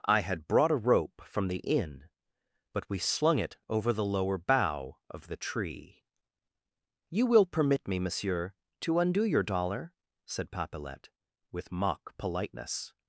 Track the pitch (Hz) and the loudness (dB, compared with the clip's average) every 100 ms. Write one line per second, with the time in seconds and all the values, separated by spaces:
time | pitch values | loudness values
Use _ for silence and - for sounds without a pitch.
0 | - 107 92 87 78 110 160 143 110 110 | 2 0 2 -6 2 4 4 2 4 4
1 | 78 - - - 95 92 - 147 82 69 | 2 -10 -6 -2 -2 -2 0 -2 -2 -10
2 | 71 _ _ _ _ _ _ 101 - 95 | -20 _ _ _ _ _ _ -8 -4 -4
3 | - - 156 143 85 - - 110 107 107 | -4 0 2 2 -2 -8 -4 -2 0 0
4 | 101 98 95 95 90 135 90 73 67 - | 0 0 0 -2 0 2 2 -2 -8 -14
5 | _ 82 82 82 - 120 90 69 80 _ | _ -16 -10 -8 -6 -4 -6 -8 -16 _
6 | _ _ _ _ _ _ _ _ _ _ | _ _ _ _ _ _ _ _ _ _
7 | _ 180 240 226 190 160 143 139 - 92 | _ -2 6 6 6 2 4 2 2 0
8 | 92 - 98 87 92 _ _ _ - 165 | 0 -2 -2 -2 -4 _ _ _ 0 2
9 | 175 180 220 135 95 92 90 107 165 _ | 2 2 2 2 2 0 0 -2 -8 _
10 | _ _ - - 85 95 80 80 71 67 | _ _ -10 -8 -6 -6 -6 -6 -10 -12
11 | - _ _ _ _ 87 - 87 98 76 | -18 _ _ _ _ -10 -6 -2 0 -2
12 | - - 98 87 101 - 58 - - _ | -8 -8 -4 -4 -6 -8 -10 -10 -10 _